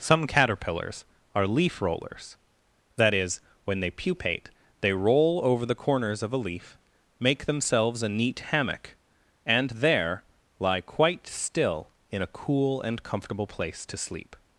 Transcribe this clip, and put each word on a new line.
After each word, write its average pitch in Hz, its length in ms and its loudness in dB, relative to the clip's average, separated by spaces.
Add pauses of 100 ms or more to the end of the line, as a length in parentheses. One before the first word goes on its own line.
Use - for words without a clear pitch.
"Some 160 240 4
caterpillars 113 800 0 (300)
are 98 100 4
leaf 135 340 0
rollers - 560 -4 (600)
that 110 180 6
is, 92 260 0 (260)
when 95 160 -2
they 90 100 -2
pupate - 580 -4 (320)
they 98 120 2
roll 143 500 4
over 127 200 2
the 120 120 -2
corners 113 480 0
of 110 100 -4
a 135 40 -2
leaf, 90 420 -8 (400)
make 131 260 2
themselves 120 580 0
a 113 60 0
neat 113 320 0
hammock, - 560 -4 (500)
and 123 260 2
there 110 520 2 (340)
lie 92 220 2
quite - 480 0
still - 640 -2 (200)
in 98 120 -4
a 92 60 -2
cool 139 520 0
and 113 240 -6
comfortable 101 420 -4
place - 420 -8
to - 100 -10
sleep." - 400 -10 (200)